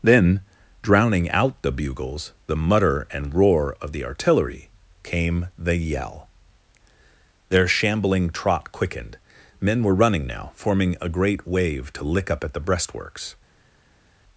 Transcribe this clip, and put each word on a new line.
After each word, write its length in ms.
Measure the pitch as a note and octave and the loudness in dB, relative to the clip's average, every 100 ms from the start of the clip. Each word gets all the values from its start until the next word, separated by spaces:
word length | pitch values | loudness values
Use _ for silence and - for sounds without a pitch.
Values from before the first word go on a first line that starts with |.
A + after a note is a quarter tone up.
Then, 400 | A2+ B2 F2+ G2 - _ - - | 8 6 6 2 -2 _ -20 -10
drowning 480 | - G2+ A#2 F#2+ E2+ | 4 4 4 0 0
out 320 | F#2+ C3 B2+ | 0 0 -2
the 100 | C#2+ | -4
bugles, 640 | C2 C#2+ C2 C2 D2 - _ - | -2 -6 -6 -8 -8 -12 _ -6
the 80 | |
mutter 520 | D#2 D#2+ G#2 F#2 C#2 - | -2 2 4 4 0 -6
and 220 | C#2+ C#2+ | -8 -2
roar 440 | E2 G2 E2 C#2+ - | 4 4 4 0 -6
of 100 | - | -10
the 120 | D2+ | -8
artillery, 680 | B1 - - D3 C2+ - - - _ _ | -10 -2 2 2 0 -8 -20 -20 _ _
came 440 | - F2 E2+ E2+ F2+ - | -6 -2 0 -2 -4 -6
the 200 | F2 F2 | -2 -2
Yell. 500 | D#2+ C#2 A#1 - - _ _ _ _ _ _ _ _ _ _ _ _ | -2 -4 -6 -12 -20 _ _ _ _ _ _ _ _ _ _ _ _
Their 180 | F#2 F2+ | 2 2
shambling 600 | - G#2+ G#2+ G2 F#2+ F2 | 0 0 0 0 2 0
trot 400 | - G2 E2+ - | -2 -2 -2 -4
quickened. 460 | - G2+ - A1+ - _ - - _ | -6 -6 -6 -14 -18 _ -20 -20 _
Men 240 | F#2+ A#2 | -2 0
were 120 | G#2+ | 2
running 300 | F#2 A2+ F2+ | 4 4 2
now, 260 | C2 G#1+ - | -4 -10 -12
forming 400 | - A2 G2 F2+ E2+ | -6 -2 0 0 -2
a 80 | F2 | -4
great 380 | F2 G2 G2+ - | -2 0 -2 -2
wave 460 | F#2 F2+ C#2 C2 | -2 -2 -4 -10
to 100 | - | -8
lick 280 | D2 F#2 F#2 | -2 -2 -2
up 120 | D#2+ | -6
at 100 | D2 | -4
the 60 | C#2+ | -6
breastworks. 760 | D2+ F2+ - - G1+ - - - _ _ _ _ _ _ _ _ _ | -4 -2 -4 -8 -14 -14 -16 -16 _ _ _ _ _ _ _ _ _